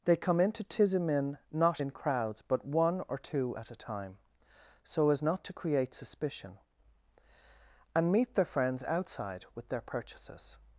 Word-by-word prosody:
They 175 - +7
come 175 +1 +1
into 215 +4 +3
Tizimin 170 -10 +2
not 165 -1 +3
in 140 -1 -1
crowds 120 -6 -2
but 130 - -1
one 165 +5 +2
or 135 - -3
two 130 -4 -3
at 110 +2 -10
a 120 - -12
time, 100 -4 -8 0.6
so 150 -1 +3
as 145 0 +3
not 165 +5 0
to 195 - -4
create 140 -8 0
suspicion, 100 -10 -4 1.4
and 165 +1 +4
meet 245 +5 +3
their 190 -4 +3
friends 130 -1 0
outside 155 - -3
with - - -12
their - - -3
purchases. - - -8
150 Hz, 155 wpm, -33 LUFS, 130-175 Hz, 1.4 s, They